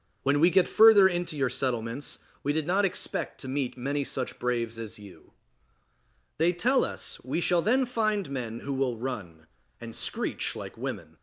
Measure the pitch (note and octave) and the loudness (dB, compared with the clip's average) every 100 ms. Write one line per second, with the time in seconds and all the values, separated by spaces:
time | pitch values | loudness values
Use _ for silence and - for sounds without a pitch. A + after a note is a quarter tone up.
0 | _ _ C3+ C#3+ E3+ F#3 E3+ - A3 G3+ | _ _ 0 4 4 4 2 8 8 10
1 | F#3 F3 F3 D3+ B2+ - C3 A#2+ A2+ B2+ | 4 2 -4 -2 0 0 -2 -2 -4 -4
2 | - - _ _ C#3+ D3+ D3+ F#3+ G3 - | -4 -4 _ _ -2 -2 0 0 0 -2
3 | - F#3 C#3 - C3 C#3+ B2+ B2+ C3 D3 | -4 -4 -4 -6 -4 -2 -2 -4 -4 -2
4 | C#3 - G2 - B2 A#2+ A2+ G#2+ A2 G#2+ | -2 -2 -4 -2 -2 0 -2 -4 -6 -8
5 | G2+ D#2+ - _ _ _ _ _ _ _ | -12 -14 -20 _ _ _ _ _ _ _
6 | _ _ _ - E3+ F3 A#3+ C4+ C3 F#2+ | _ _ _ -2 0 2 2 2 0 -2
7 | - - B2+ D#3 - F3 E3 C4+ B3+ A#3 | -4 -6 -4 -2 2 2 2 0 0 0
8 | G#3+ G#3+ D3+ C3+ A#2 A2+ G#2+ C3+ C3 A2+ | 0 0 -2 -4 -4 -6 -4 0 0 0
9 | B2 A#2 F2 D#2+ - _ _ _ A#2 G#2+ | -4 -4 -8 -18 -20 _ _ _ -6 -2
10 | - - G#3 G#2 - A2 G2 - C3 G#2+ | -2 0 -4 -4 -6 -6 -8 -4 -6 -6
11 | D#2+ - | -10 -20